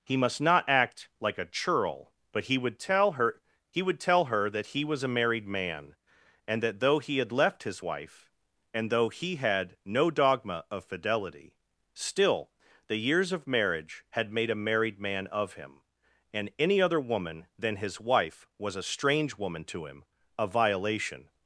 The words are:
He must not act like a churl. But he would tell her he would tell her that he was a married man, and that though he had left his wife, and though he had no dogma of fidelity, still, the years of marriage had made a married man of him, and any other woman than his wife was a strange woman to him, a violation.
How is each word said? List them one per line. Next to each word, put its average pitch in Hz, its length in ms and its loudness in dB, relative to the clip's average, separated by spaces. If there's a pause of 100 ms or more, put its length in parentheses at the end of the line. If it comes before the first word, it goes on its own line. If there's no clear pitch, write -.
He 131 140 0
must 127 240 2
not 165 260 4
act 131 420 2 (100)
like 107 180 0
a 92 80 -4
churl. 85 640 -2 (220)
But 107 120 -2
he 131 120 2
would 123 220 -2
tell 196 340 2
her 120 280 2 (280)
he 170 120 -2
would 185 180 0
tell 180 260 4
her 107 240 2
that 107 180 -4
he 143 160 -2
was 151 200 -2
a 127 120 0
married 117 320 2
man, 87 480 -4 (520)
and 110 140 0
that 107 180 -2
though 139 200 4
he 139 200 -2
had 113 120 -2
left 151 320 2
his 98 200 -6
wife, 78 500 -10 (420)
and 113 180 -2
though 117 180 4
he 175 280 -6
had 98 480 0
no 127 240 2
dogma 131 600 0
of 95 140 -8
fidelity, 90 720 -4 (380)
still, 131 560 0 (380)
the 110 100 -2
years 165 360 0
of 165 140 -8
marriage 95 640 -2
had 110 220 -4
made 113 160 0
a 110 60 0
married 110 440 -2
man 98 280 -4
of 104 260 -4
him, 69 280 -18 (520)
and 104 240 -4
any 190 240 2
other 170 180 2
woman 92 480 -4 (120)
than 107 180 -2
his 98 220 -6
wife 107 460 0 (120)
was 101 200 -6
a 92 60 -6
strange 143 540 0
woman 87 280 -6
to 82 200 -10
him, 71 200 -16 (320)
a 110 100 0
violation. 101 840 0 (160)